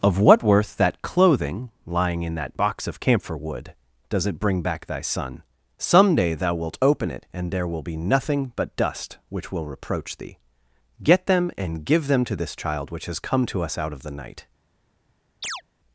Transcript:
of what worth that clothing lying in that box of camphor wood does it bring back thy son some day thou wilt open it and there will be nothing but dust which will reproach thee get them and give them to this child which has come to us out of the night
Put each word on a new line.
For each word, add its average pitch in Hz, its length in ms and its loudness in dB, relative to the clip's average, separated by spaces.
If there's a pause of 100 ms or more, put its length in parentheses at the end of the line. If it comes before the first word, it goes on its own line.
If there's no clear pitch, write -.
of 92 140 4
what 131 240 8
worth 104 360 4
that 90 260 0
clothing 120 640 2 (160)
lying 87 380 0
in 82 100 -4
that 78 240 -6
box 104 300 -2
of 85 120 -8
camphor 104 380 0
wood 71 380 -10 (340)
does 92 160 0
it 90 140 -4
bring 95 240 0
back 82 240 -4
thy 71 140 -6
son 67 420 -6 (340)
some 185 380 6
day 87 180 2
thou 87 220 0
wilt 82 260 -6
open 135 300 2
it 58 220 -10
and 90 180 -4
there 90 160 -2
will 85 160 -4
be 80 140 -6
nothing 135 580 0
but - 220 -4
dust - 400 -4 (120)
which 95 220 -8
will 82 160 -4
reproach - 480 -6
thee - 240 -14 (640)
get 165 240 4
them 175 300 2
and 82 280 -4
give 151 220 2
them 135 180 4
to 104 120 -2
this 82 180 -4
child 73 360 -4
which 82 160 -8
has 85 120 -6
come 131 280 0
to 95 140 -4
us 82 160 -4
out 78 160 -4
of 67 100 -12
the 76 80 -10
night 69 360 -12 (1500)